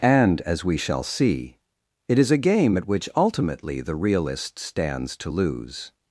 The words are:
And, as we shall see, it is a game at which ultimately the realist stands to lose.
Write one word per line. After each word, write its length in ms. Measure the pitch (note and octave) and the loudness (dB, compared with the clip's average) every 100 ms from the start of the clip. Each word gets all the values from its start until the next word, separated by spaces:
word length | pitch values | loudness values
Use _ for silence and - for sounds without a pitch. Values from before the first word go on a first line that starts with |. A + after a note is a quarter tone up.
And, 380 | B2 C3+ G#2+ E2 | 6 6 6 4
as 240 | - E2 | 0 -2
we 120 | F2+ D#2+ | 0 -2
shall 260 | - C2+ | -2 -4
see, 500 | - - C3 C#2 B1+ _ _ _ _ _ - | -4 0 0 0 -6 _ _ _ _ _ 0
it 80 | B2+ | 2
is 140 | B2+ | 4
a 60 | D3 | 2
game 380 | E3+ G#3+ C3+ | 2 4 2
at 140 | F#2 F#2+ | 2 0
which 220 | G2 - - | -4 -2 0
ultimately 640 | G#3 F3+ F2 C2+ D#2+ C2+ | 0 0 -4 -4 -8 -8
the 160 | C2 D#2 | -6 -2
realist 600 | G2+ F#2+ D2 C2+ - - | 0 0 0 -6 -10 -12
stands 600 | - - D#2 C2 C2 - | -8 -4 -2 -4 -8 -8
to 120 | - | -6
lose. 640 | E2 F2+ B1 A#1 C2+ - _ _ | -2 -2 -2 -10 -16 -18 _ _